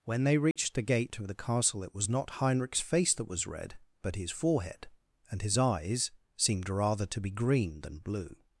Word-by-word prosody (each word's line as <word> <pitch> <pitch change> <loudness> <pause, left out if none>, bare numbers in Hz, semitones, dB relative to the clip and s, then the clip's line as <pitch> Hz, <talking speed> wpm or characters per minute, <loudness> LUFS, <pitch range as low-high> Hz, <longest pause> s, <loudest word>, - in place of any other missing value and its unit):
When 115 +3 -1
they 145 +2 +5
reached 155 +2 +2
the 130 - -1
gate 120 -1 0
of 105 - -7
the 100 - -8
castle, 115 -3 +2
it 90 - -12
was 100 +1 0
not 135 +3 -3
Heinrich's 130 -1 +2
face 175 +2 +4
that 115 - -7
was 90 -2 -2
red, - - -10 0.3
but - - -5
his 90 -4 -5
forehead, 155 - -1 0.4
and 95 - -7
his 105 +3 +3
eyes 120 -1 +2 0.3
seemed 95 -4 +2
rather 105 +1 +1
to 95 +4 -5
be 100 - -4
green 110 - 0
than 75 0 -12
blue. 95 +1 -7
110 Hz, 200 wpm, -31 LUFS, 95-130 Hz, 0.4 s, they